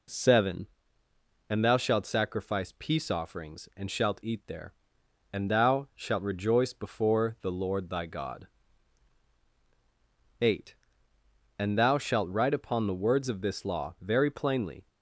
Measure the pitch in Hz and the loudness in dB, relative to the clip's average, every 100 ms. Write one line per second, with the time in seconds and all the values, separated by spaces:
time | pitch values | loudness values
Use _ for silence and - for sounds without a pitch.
0 | - - - 120 95 90 92 _ _ _ | -12 2 6 6 4 -4 -10 _ _ _
1 | _ _ _ _ _ 107 113 123 - 110 | _ _ _ _ _ 2 4 4 2 0
2 | - 113 107 107 - 101 95 _ - 156 | 0 -2 0 -4 -4 -4 -4 _ -4 -2
3 | - 90 82 90 78 78 - - 95 - | -2 -4 -4 -10 -12 -14 -18 -10 -8 0
4 | 110 101 110 110 - 82 82 _ _ _ | 0 0 -6 -8 -8 -12 -12 _ _ _
5 | _ _ _ 98 98 107 120 139 139 - | _ _ _ -4 0 4 4 4 -2 -14
6 | - 104 101 90 104 120 127 - 101 - | -4 -2 -2 -2 2 2 2 -4 -14 -2
7 | 110 110 113 110 95 90 95 98 87 90 | 2 2 0 -4 -6 -4 -2 -4 -4 -6
8 | 85 80 67 62 - _ _ _ _ _ | -6 -8 -8 -10 -18 _ _ _ _ _
9 | _ _ _ _ _ _ _ _ _ _ | _ _ _ _ _ _ _ _ _ _
10 | _ _ _ _ 117 95 - _ _ _ | _ _ _ _ 2 2 -6 _ _ _
11 | _ _ _ _ _ - 104 104 120 143 | _ _ _ _ _ -4 0 4 4 2
12 | - 117 90 101 131 147 - 117 104 92 | 0 0 0 0 0 0 -2 -2 0 0
13 | 107 139 127 101 101 - 101 85 71 - | 2 2 0 -4 -4 -4 -4 -4 -6 -10
14 | 92 117 147 - 143 131 92 67 _ _ | -2 0 0 -2 -2 -2 -4 -8 _ _